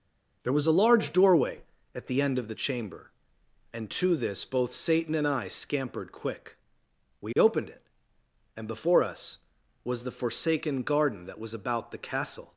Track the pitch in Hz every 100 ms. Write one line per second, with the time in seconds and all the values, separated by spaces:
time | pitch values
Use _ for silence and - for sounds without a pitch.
0 | _ _ _ _ 120 143 147 165 226 233
1 | 165 180 190 170 104 82 - _ _ 127
2 | 120 131 143 127 110 110 - 123 107 82
3 | - _ _ _ _ _ _ 117 107 -
4 | 185 156 110 98 - 131 123 - - 165
5 | 160 156 147 135 95 - - 139 131 113
6 | 92 - 139 104 - _ _ _ _ _
7 | _ _ 107 127 214 165 101 - _ _
8 | _ _ _ _ _ - 110 110 165 175
9 | 107 85 - - _ _ _ _ 120 120
10 | 123 - 123 - 160 156 156 135 123 147
11 | 151 98 87 92 110 110 123 117 - 110
12 | - 135 143 - -